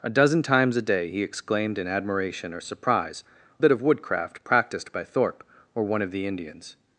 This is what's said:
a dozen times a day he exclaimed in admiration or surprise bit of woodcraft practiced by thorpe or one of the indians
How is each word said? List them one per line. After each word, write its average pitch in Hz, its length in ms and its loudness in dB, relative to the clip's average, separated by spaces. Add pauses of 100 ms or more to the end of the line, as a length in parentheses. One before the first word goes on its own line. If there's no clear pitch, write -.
a 120 60 -4
dozen 143 320 4
times 131 360 2
a 120 40 2
day 92 300 0
he 98 100 -2
exclaimed 107 560 -2
in 90 100 -4
admiration 95 680 -4
or 82 60 -10
surprise 87 640 -2 (340)
bit 151 140 6
of 120 120 4
woodcraft 98 640 0
practiced - 480 0
by 87 140 -6
thorpe - 400 -2 (300)
or 113 100 -2
one 104 180 -2
of 92 80 -4
the 98 160 -4
indians 82 480 -10 (240)